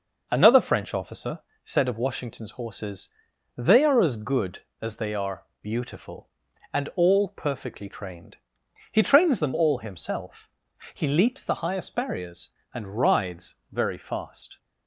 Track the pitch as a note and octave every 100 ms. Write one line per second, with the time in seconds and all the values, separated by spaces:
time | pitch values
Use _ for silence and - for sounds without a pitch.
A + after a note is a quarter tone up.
0 | _ _ _ C3 F#3+ B3+ - A2+ G2 G2+
1 | F#2 - A#2+ E3 _ _ - - B2+ A2+
2 | C3 - A#2+ - G#2+ - A#2 - G#2 G2
3 | - _ _ _ _ - A#2+ A3+ D4+ C4
4 | E3+ A2 G#2 C3+ F#2+ - _ _ A2+ -
5 | G#2+ G#2 G2 F#2 _ _ G#2 A#2 B2 F#2
6 | - F#2 _ _ _ _ - C#3+ C#3+ -
7 | F3 G3 G3 - D3 C3+ B2 - G2+ -
8 | G2 E2+ F2+ - _ _ _ _ - G#3+
9 | G#3 C#4+ F4+ A#3 C#3+ D#3 D#3 C3 G#2+ G2
10 | - F3+ F2+ - - _ _ _ - -
11 | C#3+ D3 A#3 - - D3+ E3 F#3+ - -
12 | C4+ A#2+ F2+ F2 - _ _ B2 G2+ G#2+
13 | D#3 E3 F#2 F2 - - _ A#2 G#2+ F2+
14 | - A2 F2 - - - _ _